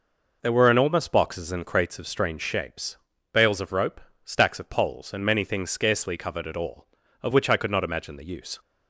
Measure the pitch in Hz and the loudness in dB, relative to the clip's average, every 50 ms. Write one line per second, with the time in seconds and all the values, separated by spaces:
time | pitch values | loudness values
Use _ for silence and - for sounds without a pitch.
0 | _ _ _ _ _ _ _ _ - 123 117 120 123 120 117 123 135 151 165 170 | _ _ _ _ _ _ _ _ -2 0 4 6 8 8 8 6 4 4 2 0
1 | - - - 104 80 - - 92 85 80 92 87 85 - - 98 90 - - - | -2 4 4 4 4 4 -2 -10 -8 -6 -6 -6 -6 0 0 0 0 0 -6 -14
2 | 87 - - - 101 85 82 78 - - - 101 73 62 _ - - - - _ | -12 -10 -2 -2 -2 -2 -2 -6 -6 -4 -4 -4 -6 -6 _ -10 -10 -10 -12 _
3 | _ _ _ _ _ _ - 113 113 107 104 92 95 - 92 92 107 160 _ - | _ _ _ _ _ _ 4 4 4 4 4 0 -4 -2 -2 -2 -2 -2 _ -10
4 | - _ _ _ _ - - - 107 92 - - - _ - - 101 76 62 64 | -20 _ _ _ _ -8 2 2 2 2 2 -6 -14 _ 0 0 0 0 -2 -10
5 | - - - 98 101 104 110 107 95 - 107 98 92 - - - - 110 107 - | -14 -10 -8 -4 0 0 0 0 0 -2 -4 -6 -4 -6 -4 0 0 0 0 0
6 | - 95 87 85 - 92 78 85 80 80 78 85 85 69 - - _ _ _ _ | -2 -6 -6 -6 -8 -8 -6 -6 -8 -6 -6 -6 -6 -6 -8 -12 _ _ _ _
7 | _ _ _ _ - 127 123 135 - - 117 - - 101 101 95 90 82 85 80 | _ _ _ _ -6 2 2 2 4 4 0 0 0 -2 -2 -2 -2 -2 -4 -6
8 | - - 76 69 73 85 92 76 - - - - _ _ _ _ _ | -6 -10 -14 -14 -10 -10 -10 -10 -10 -12 -12 -14 _ _ _ _ _